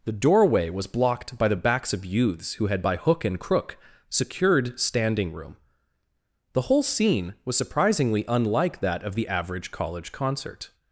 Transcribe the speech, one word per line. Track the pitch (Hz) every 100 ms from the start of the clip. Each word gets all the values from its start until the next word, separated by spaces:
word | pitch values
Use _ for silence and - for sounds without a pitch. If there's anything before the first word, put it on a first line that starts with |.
The | -
doorway | 107 131 208 196 104 82
was | 92 95
blocked | 117 123 120 - 120
by | 110
the |
backs | 98 120 123 -
of | 98 92
youths | 101 120 82 -
who | - 104
had | 98
by | 95 87
hook | - 165
and | 104 90
crook | - 185 - - - _ _
secured | - - - 185 160 123 123
standing | - 117 110 107 90
room. | 80 71 - _ _ _ _ _ _ _ _ _
The | 131
whole | - 277
scene | 285 - 214 120 87 - -
was | 123
surprisingly | - - 196 208 127 107 113
unlike | 120 110 113 175 -
that | 95 87
of | 104 98
the | 110
average | 92 87 90 -
College | - 82 85 -
concert. | - 131 139 - 98 - _ _